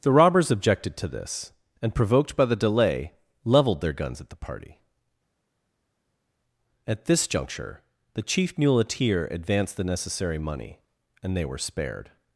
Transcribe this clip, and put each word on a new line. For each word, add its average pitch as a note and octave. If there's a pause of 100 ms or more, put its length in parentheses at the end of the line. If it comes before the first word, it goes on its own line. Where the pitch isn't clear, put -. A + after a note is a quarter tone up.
The C#3
robbers E3+
objected G2
to -
this, - (280)
and, A2+
provoked B2+
by C3+
the A#2+
delay, G2+ (320)
leveled A#2
their D#2+
guns C2
at -
the -
party. - (2000)
At A2
this E3+
juncture, B1+ (340)
the A#2+
chief -
muleteer A#2+
advanced F#2+
the G2
necessary F2
money, D2 (420)
and F#2
they D#2+
were C2+
spared. A#1 (260)